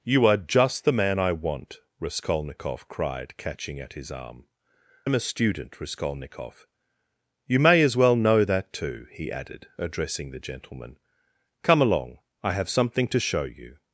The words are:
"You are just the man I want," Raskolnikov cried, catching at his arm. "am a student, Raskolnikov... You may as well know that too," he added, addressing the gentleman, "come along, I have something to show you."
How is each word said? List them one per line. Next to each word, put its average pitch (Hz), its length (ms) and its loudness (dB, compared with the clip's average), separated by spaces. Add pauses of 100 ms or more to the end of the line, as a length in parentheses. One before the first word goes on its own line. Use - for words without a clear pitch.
"You 123 220 4
are 107 120 6
just 127 460 2
the 143 100 2
man 98 260 2
I 92 120 2
want," 78 480 -4 (200)
Raskolnikov 73 880 -4
cried, 65 500 -6
catching 76 420 -10
at 64 140 -14
his 69 180 -12
arm. 62 340 -12 (580)
"am 139 100 -2
a 127 60 0
student, 92 600 -4
Raskolnikov... 69 840 -10 (800)
You 127 120 2
may 160 240 6
as 135 120 2
well 123 200 6
know 110 280 6
that 95 300 0
too," 60 380 -8
he 78 200 -8
added, 64 360 -10 (100)
addressing 78 540 -6
the 65 80 -12
gentleman, 65 580 -14 (640)
"come 165 180 4
along, 78 380 2 (240)
I 95 120 -2
have 92 160 -4
something 123 400 0
to 127 100 0
show 82 240 -2
you." 62 340 -12 (160)